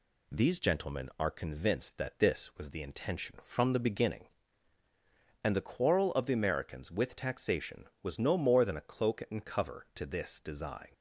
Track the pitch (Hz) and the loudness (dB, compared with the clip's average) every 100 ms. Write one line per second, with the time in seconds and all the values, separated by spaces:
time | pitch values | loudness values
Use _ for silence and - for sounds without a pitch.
0 | _ _ _ - 135 185 - 80 73 69 | _ _ _ 2 2 4 0 0 -2 -6
1 | 65 - 80 - 82 76 95 76 - - | -8 -2 -2 -2 -6 0 0 0 -4 -6
2 | 67 _ 101 - - - 73 95 69 - | -8 _ 2 4 -8 -8 -10 -8 -8 -8
3 | - 87 - - - - 127 127 120 104 | -6 -6 -6 -12 -6 0 2 2 0 2
4 | 120 - - _ _ _ _ _ _ _ | 0 0 -14 _ _ _ _ _ _ _
5 | _ _ _ _ 107 95 - - 131 185 | _ _ _ _ 0 0 -2 0 4 4
6 | 196 131 123 120 104 73 - 65 65 85 | 4 2 2 2 4 2 -2 -12 -6 -2
7 | 127 - 131 123 - 85 - - - _ | -2 -2 -6 -4 0 0 -2 -12 -18 _
8 | 95 - 123 180 135 123 110 78 - - | -6 0 0 4 6 6 4 0 -8 -2
9 | 110 - - 107 - - - - - - | 0 0 -6 -8 -4 -4 -4 -8 -16 -10
10 | 78 87 - - - 73 76 55 - _ | -6 -4 -6 -8 -8 -8 -8 -10 -16 _